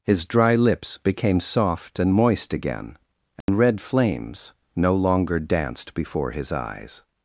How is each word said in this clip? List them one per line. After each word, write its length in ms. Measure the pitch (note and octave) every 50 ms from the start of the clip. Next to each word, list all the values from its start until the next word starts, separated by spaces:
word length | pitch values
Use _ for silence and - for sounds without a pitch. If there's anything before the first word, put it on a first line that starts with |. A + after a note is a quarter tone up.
| _
His 200 | - G#2 F2 E2
dry 300 | _ - A#2 A2+ A2+ A#2+
lips 420 | A#2 A#2+ A#2 F2+ - - - - - _
became 360 | G2 F#2+ - - G#2 F#2 F2+
soft 600 | - - - A#2+ G#2+ F#2 E2+ E2 - - _ -
and 160 | F2+ F#2+ F#2+
moist 400 | G2+ A#2 A#2+ G#2 - - _ -
again, 440 | G2+ F2+ C#2+ A#1+ G#1+ G#1+ A1+ C#2+ _ _ _ _ _ _ _ _
and 220 | - - - G2 G#2
red 220 | A#2+ B2 A2 G2+
flames 760 | - - - C3 B2+ G#2+ D2+ A#1 A1+ A1+ - - - - _ _ _ _ _
no 180 | E2+ F2 F2+ F#2+
longer 460 | F#2+ F#2+ F#2 F#2 F#2 F2+ - E2+ E2+
danced 540 | D#2 D2+ F2+ E2 D2+ B1+ B1 - - - _
before 380 | - D#2 - - D#2 C#2+ B1
his 200 | A#1 D2+ C2+ -
eyes. 520 | D#2+ C2+ A#1+ G#1+ G1+ G1+ G#1+ - - - _ _ _ _